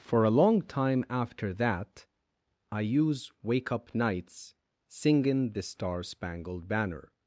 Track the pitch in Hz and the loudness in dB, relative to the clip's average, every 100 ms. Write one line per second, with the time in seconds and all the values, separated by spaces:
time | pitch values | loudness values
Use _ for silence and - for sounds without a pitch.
0 | - 117 110 117 202 226 - 139 135 131 | 2 2 4 6 6 4 0 -2 0 0
1 | - 123 117 - 104 92 120 87 - - | -2 -4 -4 -4 -6 -2 0 -2 -6 -16
2 | _ _ _ _ _ _ _ 107 107 135 | _ _ _ _ _ _ _ -4 0 2
3 | 156 139 - _ 104 127 127 117 - 117 | 0 -2 -8 _ -2 -2 0 -6 -4 -2
4 | 117 90 - - - _ _ _ _ - | 0 -2 -6 -18 -20 _ _ _ _ 0
5 | 156 147 135 135 123 104 - - 95 87 | 4 4 4 2 0 -4 -8 -6 -4 -4
6 | 85 - 87 85 85 90 87 107 104 78 | -8 -8 -8 -8 -8 -10 -4 -2 -2 -6
7 | - _ | -14 _